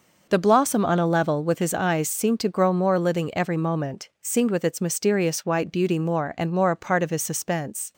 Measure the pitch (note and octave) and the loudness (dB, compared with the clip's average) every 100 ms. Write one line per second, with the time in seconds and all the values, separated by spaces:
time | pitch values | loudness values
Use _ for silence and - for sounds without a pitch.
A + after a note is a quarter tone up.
0 | _ _ _ G3 G3+ A3+ C#4 A3+ F3 F3 | _ _ _ 2 6 4 4 0 2 2
1 | E3+ E3+ E3 D3 D#3+ E3 F3 - F3+ D#3+ | 2 2 2 0 0 -2 -2 0 0 0
2 | D#3 - A3 A3+ G#3 F#3+ F#3 F#3 F#3+ F#3 | -2 -2 0 0 -2 2 2 2 2 2
3 | F3 E3+ D#3 - F3+ E3 E3 E3 C#3+ C3+ | 2 0 -2 -2 -2 0 0 -2 -4 -8
4 | - _ - A#3+ A#3+ F#3 E3 - F3 - | -16 _ -2 0 2 0 -2 -2 -4 0
5 | G#3 G3+ E3+ D#3 - E3 E3 F3 F3+ E3 | 0 2 0 -2 -2 -2 -2 -2 0 0
6 | E3 E3 C#3+ - E3+ F3+ F#3 E3 - F3+ | 0 -2 -2 -4 -2 2 0 0 -2 -2
7 | E3+ D#3+ - D#3 - E3+ D3 - - | 0 -4 -4 -6 -4 -4 -4 -10 -12